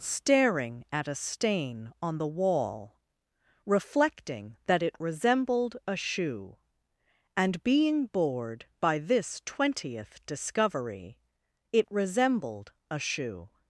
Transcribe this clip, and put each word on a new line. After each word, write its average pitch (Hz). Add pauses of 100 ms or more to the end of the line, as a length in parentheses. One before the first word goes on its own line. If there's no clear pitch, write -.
Staring 170
at 147
a 147
stain 135
on 160
the 156
wall, 147 (680)
reflecting 190 (120)
that 175
it 170
resembled 240 (120)
a 196
shoe, 110 (800)
and 190
being 294
bored 123 (120)
by 156
this 185
twentieth 143
discovery 120 (540)
it 220
resembled 196 (180)
a 151
shoe. 104 (220)